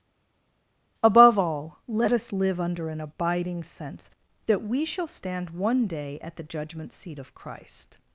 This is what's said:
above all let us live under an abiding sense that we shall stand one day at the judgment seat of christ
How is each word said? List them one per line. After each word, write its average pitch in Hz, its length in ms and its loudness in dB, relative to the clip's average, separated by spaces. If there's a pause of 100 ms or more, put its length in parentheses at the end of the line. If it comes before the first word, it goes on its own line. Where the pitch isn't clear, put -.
(1040)
above 226 340 10
all 160 500 -2
let 214 240 2
us 240 200 0
live 190 280 0
under 175 300 -2
an 156 100 -6
abiding 170 640 -4
sense - 460 -12 (360)
that 208 180 2
we 254 220 -2
shall 339 220 -4
stand 180 440 -8
one 214 360 0
day 147 340 -6
at 165 140 -10
the 160 80 -12
judgment 156 480 -8
seat 147 280 -12
of - 140 -14
christ - 640 -16 (180)